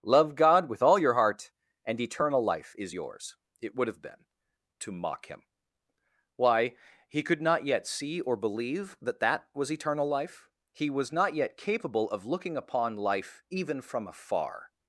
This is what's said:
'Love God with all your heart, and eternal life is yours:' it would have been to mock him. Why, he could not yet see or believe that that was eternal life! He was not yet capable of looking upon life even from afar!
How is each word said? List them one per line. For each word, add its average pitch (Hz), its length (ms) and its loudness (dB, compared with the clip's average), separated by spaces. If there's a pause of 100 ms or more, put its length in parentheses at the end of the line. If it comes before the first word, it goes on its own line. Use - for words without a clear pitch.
'Love 143 320 4
God 160 320 6
with 113 140 -4
all 160 160 8
your 147 160 4
heart, 110 380 2 (340)
and 117 140 -4
eternal 131 440 0
life 85 340 -2
is 92 160 -8
yours:' - 440 -10 (240)
it - 160 -10
would 123 140 0
have 95 100 -12
been - 260 -16 (540)
to - 100 -12
mock 87 360 -6
him. - 180 -18 (960)
Why, 120 400 4 (320)
he 151 120 -2
could 156 200 0
not 160 240 2
yet 127 200 0
see 156 360 -6
or 123 160 0
believe 120 640 -4
that 120 180 -6
that 113 340 0
was 143 160 -4
eternal 147 380 -2
life! 143 420 -6 (220)
He 151 180 -4
was 135 220 -2
not 170 220 0
yet 147 240 -2
capable 127 540 -2
of 101 140 -4
looking 170 300 -4
upon 117 400 -2
life 101 540 -2
even 151 320 -4
from 110 260 -6
afar! - 640 -6 (160)